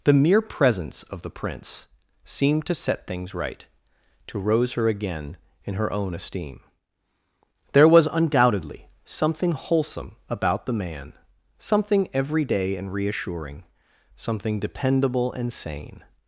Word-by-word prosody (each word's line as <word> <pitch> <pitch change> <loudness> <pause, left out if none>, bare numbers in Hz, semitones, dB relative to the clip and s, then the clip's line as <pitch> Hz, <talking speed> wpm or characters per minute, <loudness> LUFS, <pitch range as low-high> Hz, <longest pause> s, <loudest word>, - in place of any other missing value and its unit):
The 145 - +6
mere 160 +10 +6
presence 120 - 0
of - - -11
the - - -8
Prince - - -9 0.4
seemed 150 +2 +1
to 175 - -1
set - - -2
things 90 0 -7
right, - - -6 0.6
to - - -6
rose 115 +5 +2
her 115 -1 +1
again 95 -9 -4 0.3
in 100 - -5
her 110 +2 -1
own 100 -4 -3
esteem. 70 -5 -8 1.1
There 150 +3 +10
was 165 -1 +9
undoubtedly 125 - +2 0.2
something 160 +3 +1
wholesome 155 +2 -2
about - - -1
the 125 - -2
man, 85 - -6 0.4
something 205 -2 +2
everyday 135 -9 0
and 95 0 -8
reassuring, 90 -7 -5 0.5
something 105 - -3
dependable 130 -1 0
and 120 -1 -4
sane. 75 -6 -8
120 Hz, 130 wpm, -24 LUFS, 95-150 Hz, 1.1 s, There